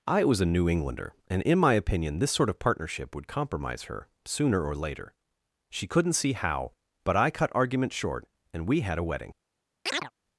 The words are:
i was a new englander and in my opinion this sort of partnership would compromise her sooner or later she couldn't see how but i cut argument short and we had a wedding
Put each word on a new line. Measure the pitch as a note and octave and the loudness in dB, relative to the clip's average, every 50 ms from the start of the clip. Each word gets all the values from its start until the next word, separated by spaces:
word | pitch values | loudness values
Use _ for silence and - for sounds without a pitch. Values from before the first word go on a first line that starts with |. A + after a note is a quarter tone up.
| _ | _
i | - D#3 G#3 F#3 | 0 2 2 4
was | D3 B2 F#2 | 4 4 4
a | F#2+ | 4
new | E2+ E2+ F2 F2 | 4 4 4 4
englander | E2+ E2+ E2+ D2 C2+ A#1+ - - - - _ _ | 4 2 2 0 -2 -6 -6 -10 -12 -14 _ _
and | _ F#2 F#2+ - | _ -2 0 2
in | C3+ E3+ F#3 | 4 4 4
my | F3 C#3 A#2 | 6 4 4
opinion | G#2+ - - A2+ F2 D#2+ D2+ D2 | 4 2 2 0 0 0 -2 0
this | E2+ C3 C#3 | -2 -2 -2
sort | - - D3 G#2 | 2 2 2 0
of | F#2 | 0
partnership | _ - A#2+ - - D#2+ D#2+ - - C2 - - | _ 0 0 0 0 -4 -8 -8 -8 -10 -8 -10
would | D2 C#2 | -12 -12
compromise | - - C#3 D3 C#3+ - D2+ C#2 B1 A#1+ - - | -6 -6 -6 -4 -4 -4 -4 -4 -6 -6 -8 -10
her | - A1+ G1+ - _ _ _ _ | -10 -10 -12 -12 _ _ _ _
sooner | - - - D3 C3+ G#2 F#2 D2+ | -10 -2 0 2 2 4 2 2
or | D2 D2 | 0 -2
later | D2 D#2 D2+ C#2 - - - _ _ _ _ _ _ _ _ _ _ _ _ | -2 -4 -6 -6 -8 -12 -16 _ _ _ _ _ _ _ _ _ _ _ _
she | - - - | -8 -8 -8
couldn't | - - E3 E3+ F3 D#3+ | 2 2 2 2 4 0
see | - - C#3 B2+ | 2 0 0 0
how | - - E2+ D2 C2+ C2 A#1+ _ _ _ _ _ _ _ | 0 -2 -2 -2 -2 -4 -8 _ _ _ _ _ _ _
but | F#2+ F2 | 2 4
i | G2 A#2 D3+ | 4 4 2
cut | - - E3 - - | 2 0 -2 0 2
argument | A#2+ B2+ B2 C3 B2+ C3 - - | 0 0 2 2 0 0 -2 -2
short | - - F2+ C2+ A#1+ - _ _ _ _ _ | -4 -4 -4 -4 -6 -8 _ _ _ _ _
and | - E2 E2 | -8 -6 0
we | F#2 C#3 E3+ | 0 0 0
had | B2 G2 E2 | 0 0 -2
a | D#2+ E2+ | -2 -2
wedding | E2 D2 B1 A#1 - - _ _ _ _ _ _ _ _ _ _ - C4+ D#4+ D#3+ B2+ _ _ _ _ _ | -2 -4 -6 -6 -12 -16 _ _ _ _ _ _ _ _ _ _ -6 -6 -6 -8 -8 _ _ _ _ _